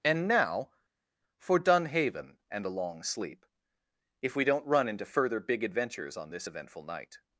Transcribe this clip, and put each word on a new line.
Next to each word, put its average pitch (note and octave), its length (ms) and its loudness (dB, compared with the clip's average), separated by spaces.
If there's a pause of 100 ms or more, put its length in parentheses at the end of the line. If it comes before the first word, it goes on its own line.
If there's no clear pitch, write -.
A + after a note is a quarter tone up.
And E3 240 2
now, C3 440 2 (680)
for F3+ 220 2
Dunhaven D3+ 760 2 (120)
and G2+ 140 -6
a F#2 60 -2
long F2 320 -4
sleep D#2+ 440 -8 (720)
if B2+ 140 -4
we C#3 80 0
don't C#3 220 2
run C#3 240 4
into G#2 160 -6
further A#2 340 0
big A2 240 -2
adventures G2+ 540 -4
on D#2 160 -10
this F2 160 -10
eventful D#2 400 -12
night." D#2 360 -12 (180)